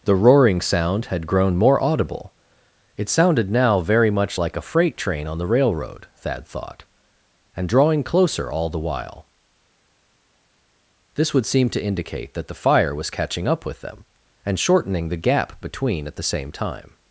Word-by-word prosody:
The 100 -2 +3
roaring 115 -3 +6
sound 90 +6 0
had 85 -3 -5
grown 95 0 +2
more 130 +8 +5
audible. 155 +4 -2 0.6
It 105 - -5
sounded 160 - +3
now 120 -5 +3
very 110 +5 +3
much 100 -2 -1
like 85 -2 -3
a - - -4
freight 165 -3 0
train 80 -6 -4
on 80 +1 -7
the 85 - -4
railroad, 115 - -1
Thad - - -8
thought; - - -12 0.7
and 90 -1 -4
drawing 145 +4 +4
closer 180 -1 +1
all 80 +1 -3
the 80 - -6
while! 80 0 -7 1.9
This 155 0 0
would 130 -5 +2
seem 130 -2 +2
to - - -4
indicate 95 -5 -6
that - - -6
the - - -13
fire 70 - +3
was 75 +2 -5
catching - - -4
up - - -1
with - - -8
them, - - -14 0.4
and 100 -2 -2
shortening 95 - +1
the 90 - -4
gap 80 - -1
between 100 - -4
at 75 - -12
the - - -1
same 70 +1 -5
time. - - -8
100 Hz, 170 wpm, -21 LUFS, 85-130 Hz, 1.9 s, roaring